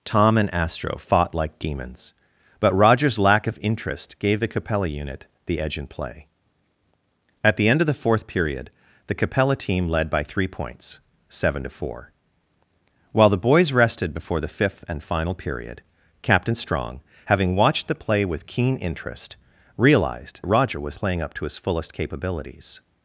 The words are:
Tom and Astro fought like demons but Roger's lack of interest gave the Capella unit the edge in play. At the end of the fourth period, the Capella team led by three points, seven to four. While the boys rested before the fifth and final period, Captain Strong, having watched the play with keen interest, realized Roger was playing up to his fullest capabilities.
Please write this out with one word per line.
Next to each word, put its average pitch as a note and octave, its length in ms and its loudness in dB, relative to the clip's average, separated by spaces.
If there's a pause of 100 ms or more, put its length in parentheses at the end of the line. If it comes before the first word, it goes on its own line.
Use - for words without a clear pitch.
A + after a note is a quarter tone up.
Tom A2 340 4
and G#2+ 160 0
Astro E2 440 -4
fought F2 380 2
like D#2+ 240 -4
demons C2+ 540 -8 (460)
but F#2+ 160 2
Roger's A#2+ 420 4
lack G2+ 300 4
of G#2 160 -6
interest - 560 -4
gave G#2 200 0
the A2 80 -2
Capella - 380 -2
unit D2 400 -8 (220)
the E2 120 -2
edge D#2+ 200 -4
in C#2+ 80 -10
play. D2 400 -10 (1160)
At G#2+ 140 4
the G#2+ 100 4
end C#3 140 4
of D#3+ 60 2
the C#3+ 140 -4
fourth A2+ 260 0
period, C#2+ 420 -2 (380)
the - 80 -2
Capella C3+ 400 0
team F2+ 340 -2
led D#2+ 220 0
by D2+ 100 0
three F#2+ 260 -4
points, - 520 -12 (280)
seven C#2+ 360 -2
to C2 60 -8
four. B1+ 440 -12 (1000)
While A2 180 8
the G2 160 0
boys D#3 240 4
rested A2+ 420 2
before D#2+ 260 -4
the D2 80 -4
fifth - 400 -2
and D#2 140 -6
final E2+ 320 -2
period, A#1 480 -8 (400)
Captain G#2+ 320 2
Strong, C2 460 -4 (280)
having F#2+ 280 2
watched A2+ 320 2
the - 80 -4
play G#2 300 0
with D#2+ 200 -4
keen B2+ 340 -2
interest, - 580 -8 (400)
realized F2+ 680 2
Roger G#2+ 340 0
was D2 200 -8
playing F2+ 280 -4
up D2 100 -8
to - 120 -10
his D2 120 -8
fullest E2 380 -6
capabilities. D#2 880 -8 (220)